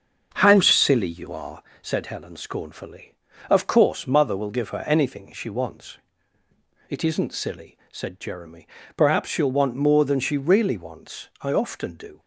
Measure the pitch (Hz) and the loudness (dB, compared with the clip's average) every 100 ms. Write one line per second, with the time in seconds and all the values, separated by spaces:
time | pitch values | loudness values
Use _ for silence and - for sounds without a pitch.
0 | _ _ _ - 202 208 - - - 127 | _ _ _ 2 6 6 6 4 4 2
1 | 90 85 80 80 73 76 _ _ - 107 | 0 -6 -10 -8 -10 -14 _ _ -6 -6
2 | 95 98 87 85 - 104 78 - 92 92 | -4 -12 -12 -16 -8 -8 -8 -12 -16 -16
3 | - _ _ _ - 190 - 233 165 - | -20 _ _ _ 2 2 4 4 4 2
4 | 120 143 135 98 104 120 107 98 - 156 | 2 2 2 0 -2 -4 -4 -6 0 2
5 | 139 - 95 - 117 107 120 - - - | 2 -4 -16 -12 -8 -4 -6 -8 -20 -20
6 | _ _ _ _ _ _ _ _ _ 139 | _ _ _ _ _ _ _ _ _ -4
7 | 160 160 139 - 110 85 85 _ _ - | -2 0 -4 -4 -6 -8 -14 _ _ -10
8 | 104 92 - 90 85 82 _ - - - | -10 -8 -10 -10 -12 -18 _ -20 -20 2
9 | 147 165 - - 143 131 139 123 147 147 | 2 2 -2 0 0 2 0 2 4 4
10 | 143 139 - 143 139 208 208 104 82 80 | 4 0 0 -2 2 4 2 -4 -8 -16
11 | - - - _ 139 151 240 - 107 85 | -16 -16 -16 _ -2 0 -2 -6 -8 -8
12 | 107 78 | -14 -14